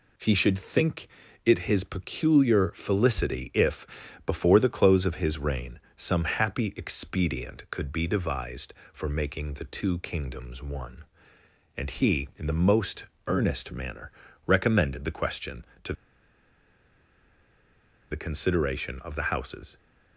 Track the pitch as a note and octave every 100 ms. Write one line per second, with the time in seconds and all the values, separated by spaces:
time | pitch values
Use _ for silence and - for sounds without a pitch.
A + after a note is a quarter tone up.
0 | _ _ - G2 G#2 F#2+ - - D#3+ -
1 | - - - _ - A2+ - G2+ - F#2+
2 | - - D#3+ D#3 C3+ G#2+ F2+ - - G2+
3 | A#2+ - - B1+ B1+ - D#2 - - -
4 | - - - F2+ F2 G2+ A#2+ - G2 F#2+
5 | F#2 - D#2+ D2 C#2+ C2 A#1+ A#1 _ -
6 | - F2 D#2+ - G#2+ - G#2+ - - -
7 | - F#2 E2+ C2 B1 - - - C#2 D#2
8 | E2 G2 E2+ C2+ A#1+ B1 - - - -
9 | D2+ D2 D2+ - D2+ C#2+ - - G2 F2
10 | - E2 C2+ B1+ B1 B1 C#2+ C#2+ A#1+ B1+
11 | D2+ _ _ _ _ _ _ - C#2+ -
12 | A#2 D2+ C2+ - D#2 D#2 F#2 A2 F#2+ -
13 | - _ - F#2+ G#2 - - B1+ C2 G#1
14 | - - - _ - F#2 A#2+ A2 D2 C2+
15 | C#2+ - - - - B1 - _ - -
16 | _ _ _ _ _ _ _ _ _ _
17 | _ _ _ _ _ _ _ _ _ _
18 | _ D#2 - D#2 F#2 F2 C#2 D2+ - C2
19 | E2 D#2+ - C#2 - - - - _ _
20 | _